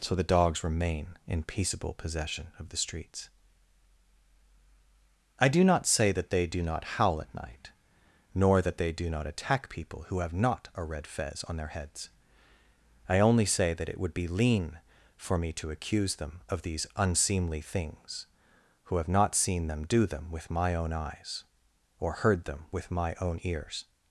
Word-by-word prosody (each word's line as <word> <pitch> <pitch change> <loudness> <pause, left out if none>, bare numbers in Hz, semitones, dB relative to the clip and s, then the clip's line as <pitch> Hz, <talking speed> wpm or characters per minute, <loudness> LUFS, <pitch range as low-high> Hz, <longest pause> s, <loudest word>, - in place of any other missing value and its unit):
So - - -1
the 95 - +1
dogs 85 -4 +4
remain 85 0 -3
in 85 -4 -3
peaceable 95 -1 -2
possession 80 -1 -5
of - - -14
the - - -11
streets. - - -4 2.1
I 130 - +7
do 170 +7 +6
not 185 -2 +6
say 105 -4 +7
that 90 -2 -3
they 90 -1 +3
do 85 +1 -3
not 80 -1 -4
howl 80 - +3
at - - -16
night, - - -14 0.6
nor 95 0 +6
that 90 -1 -3
they 85 -2 0
do 85 +1 -4
not 75 -1 -5
attack - - -1
people - - -11
who 95 - -3
have 85 -1 -3
not 115 +6 +1
a 90 - -7
red 75 -2 -8
fez - - -6
on 85 - -6
their 75 -1 -6
heads. 75 0 -10 1.0
I 95 +1 +4
only 110 +1 +7
say 85 -3 +3
that 80 - -5
it - - -9
would 90 -4 -3
be 90 0 -3
lean 90 -3 +2 0.4
for 95 - -1
me 85 -2 -3
to 80 -1 -6
accuse 95 +4 -1
them 75 +4 -11
of 95 -4 -4
these 80 -4 -3
unseemly 90 -4 +3
things 80 -1 -7 0.6
who 90 - -1
have 85 - -2
not 100 +3 +4
seen 90 -4 +3
them 75 0 -6
do 115 +5 +4
them 80 +1 -9
with 80 0 -10
my 85 +1 0
own 85 -1 -2
eyes 80 -3 -7 0.6
or - - -2
heard 100 -6 +3
them 75 +1 -9
with 95 -1 -6
my 85 -2 -2
own 85 -2 -2
ears. 85 -5 -5
85 Hz, 180 wpm, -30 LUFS, 80-95 Hz, 2.1 s, I